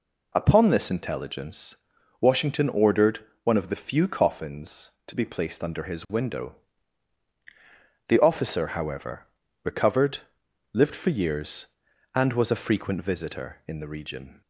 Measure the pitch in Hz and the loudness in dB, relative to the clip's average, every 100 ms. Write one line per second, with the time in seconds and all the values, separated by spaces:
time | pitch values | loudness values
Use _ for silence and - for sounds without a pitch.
0 | _ _ _ - - 208 226 117 - 90 | _ _ _ 2 4 6 6 4 2 0
1 | - 73 71 - 73 - - - _ _ | -4 -6 -6 -10 -8 -6 -6 -8 _ _
2 | _ _ 123 131 151 - 143 - 104 101 | _ _ 2 4 0 0 0 4 4 6
3 | 107 110 - _ - 110 90 101 - 143 | 2 2 -16 _ 0 2 0 -6 -2 0
4 | 190 - 87 - 76 73 78 - - _ | 0 2 0 0 -10 -10 -8 -8 -10 _
5 | - 117 117 - 82 - 85 80 78 82 | -8 -6 -4 -4 -4 -4 -6 -6 -6 -8
6 | - 110 123 65 62 - _ _ _ _ | -4 -4 -2 -6 -8 -14 _ _ _ _
7 | _ _ _ _ - _ - - _ _ | _ _ _ _ -20 _ -20 -20 _ _
8 | - 117 156 - 139 90 78 85 76 69 | 2 4 6 4 0 0 -2 -4 -6 -6
9 | 60 60 _ _ _ _ - - 110 127 | -10 -12 _ _ _ _ -8 2 2 4
10 | 139 - _ _ _ _ _ 107 139 - | 0 -2 _ _ _ _ _ 0 2 2
11 | 190 123 85 76 76 - - _ _ _ | -2 0 -2 -2 -4 -6 -8 _ _ _
12 | _ 131 131 120 117 113 - 104 - 90 | _ 0 2 2 0 0 0 -2 0 -4
13 | 90 85 80 - 64 - - 80 76 76 | -2 -4 -4 -8 -10 -14 -12 -10 -8 -10
14 | 73 67 67 71 | -10 -12 -14 -20